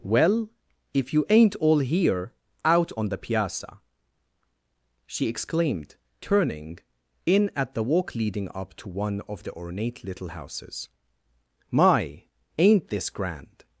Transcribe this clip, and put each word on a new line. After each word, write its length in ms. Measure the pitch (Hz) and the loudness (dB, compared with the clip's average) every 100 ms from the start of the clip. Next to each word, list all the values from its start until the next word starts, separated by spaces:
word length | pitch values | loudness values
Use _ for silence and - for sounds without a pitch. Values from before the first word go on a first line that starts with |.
"Well, 460 | 95 117 165 226 220 _ _ _ _ | 2 2 4 2 -4 _ _ _ _
if 200 | 139 127 | -4 0
you 120 | 151 151 | 0 4
ain't 260 | 220 220 - | 6 6 4
all 220 | 156 151 | 2 2
here 540 | 131 170 151 92 95 _ _ _ | 2 2 2 0 -4 _ _ _
out 260 | 156 170 170 - | 2 2 0 -2
on 120 | 107 | -4
the 100 | 95 | -4
piazza!" 640 | - 110 95 - - - _ _ _ _ _ _ _ _ _ _ _ _ | -2 -2 -2 -6 -12 -18 _ _ _ _ _ _ _ _ _ _ _ _
she 220 | _ - 123 | _ -4 -4
exclaimed, 680 | 120 - 165 165 92 73 - _ _ | -4 -4 -2 0 -2 -8 -20 _ _
turning, 580 | - 202 151 78 78 85 _ _ _ _ - | 0 0 2 -4 -10 -14 _ _ _ _ 0
in 240 | 196 208 | 2 2
at 200 | - 131 | -2 -4
the 80 | - | -2
walk 320 | 113 170 180 | 0 0 0
leading 340 | 117 110 101 98 | -2 -2 -2 -6
up 180 | 95 95 - | -6 -10 -12
to 120 | 101 | -8
one 320 | 90 104 101 - | -4 -2 -2 -6
of 160 | 101 | -8
the 100 | 98 | -8
ornate 500 | 85 85 92 117 120 | -8 -8 -4 -4 -4
little 260 | 95 92 90 | -10 -8 -8
houses. 600 | 85 69 - - - - _ _ _ _ _ _ _ _ | -8 -10 -12 -12 -14 -14 _ _ _ _ _ _ _ _
"My, 540 | 127 185 139 78 73 _ _ _ - | 2 4 4 -2 -10 _ _ _ 2
ain't 300 | 190 214 - | 4 4 2
this 240 | 104 - | -6 -6
grand!" 520 | - 92 78 67 _ _ _ | -4 -6 -6 -14 _ _ _